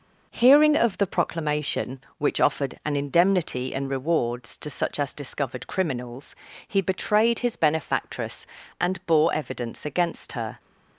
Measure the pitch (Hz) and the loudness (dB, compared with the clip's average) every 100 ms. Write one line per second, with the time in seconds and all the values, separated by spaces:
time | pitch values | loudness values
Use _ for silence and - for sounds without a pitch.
0 | _ _ _ - 247 285 302 302 226 - | _ _ _ 2 6 8 6 4 0 0
1 | 196 - 160 170 151 151 147 131 110 135 | -2 0 0 -2 -2 -2 -2 -4 -4 -8
2 | - _ 143 - 139 - 139 - 151 147 | -12 _ -2 4 2 2 -4 -4 -2 -2
3 | 143 165 185 196 - 131 131 - 139 135 | 2 4 4 2 0 -4 -2 -4 -2 -2
4 | 143 160 120 123 - - 147 - - - | 2 2 2 -2 -6 -8 -6 -2 -2 -2
5 | 143 - 139 - 135 127 - - 175 123 | -4 -4 -8 -4 -4 -4 -6 -2 0 -2
6 | 123 120 - - - - - 196 180 185 | -6 -10 -12 -14 -18 -20 -2 0 0 -4
7 | - 214 233 233 240 - 151 151 - 131 | 0 2 2 2 -2 2 0 0 -2 -4
8 | - - 113 - - - - - 175 180 | -2 -6 -6 -6 -12 -18 -20 -4 -2 -2
9 | - 156 160 160 139 131 117 - 151 165 | 2 4 4 0 -4 -6 -4 -4 -4 0
10 | 170 - - 123 113 117 _ _ _ | -2 -2 -6 -4 -6 -8 _ _ _